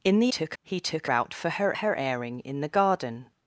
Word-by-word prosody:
In 195 +1 +6
the 245 +3 +5
took 160 -11 0
he 190 -2 -4
took 160 -3 -3
out 120 - +2
for 170 - -3
her 200 +3 +1
her 210 -2 0
airing 125 -2 -3
in 135 +2 -7
the 150 - -2
garden. 145 - +1
160 Hz, 225 wpm, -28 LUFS, 130-195 Hz, -, In